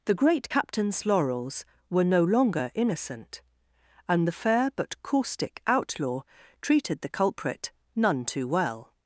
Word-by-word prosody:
The 205 - +3
great 290 - +3
captain's 215 -7 -1
laurels 135 -11 0 0.3
were 180 0 +3
no 180 -1 +5
longer 185 - +3
innocent, 155 - -3 0.7
and 170 -1 +3
the - - +1
fair 230 +8 +2
but - - -5
caustic 275 -3 -2
outlaw 150 - 0 0.4
treated 295 -1 +2
the - - -7
culprit 195 - -2 0.2
none 205 - +2
too 125 +1 -2
well. 130 -8 -2
185 Hz, 135 wpm, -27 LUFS, 140-235 Hz, 0.7 s, no